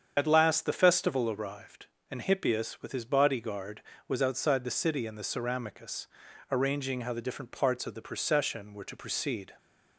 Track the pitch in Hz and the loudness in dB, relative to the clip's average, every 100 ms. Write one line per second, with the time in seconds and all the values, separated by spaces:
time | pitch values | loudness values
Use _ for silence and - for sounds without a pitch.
0 | _ - 147 156 160 151 - - 180 - | _ 0 4 6 6 2 -2 6 6 6
1 | 175 135 113 104 101 101 101 - - _ | 0 0 0 0 -4 -8 -16 -20 -20 _
2 | _ 127 143 190 135 110 113 - 135 131 | _ -6 0 2 2 0 -2 -8 -8 -8
3 | 117 135 143 131 113 101 95 107 - - | 0 4 4 2 -4 -6 -8 -12 -16 -20
4 | _ 127 131 127 156 135 123 - 165 147 | _ 0 0 2 2 2 0 -2 -2 -2
5 | 113 107 - 131 123 127 113 - 113 - | -4 -6 -6 -4 -2 -2 -6 -10 -12 -12
6 | - - - - - 131 135 143 135 127 | -12 -20 -20 -20 -2 0 2 0 -2 -4
7 | 120 117 123 - 127 - 135 123 - 107 | -2 -4 -4 -8 -12 0 0 2 -4 -8
8 | - 113 - 151 - 113 101 101 98 110 | -10 -6 2 2 2 -6 -10 -12 -10 -12
9 | 113 - 147 113 95 - _ _ _ | -8 -4 -2 -4 -8 -18 _ _ _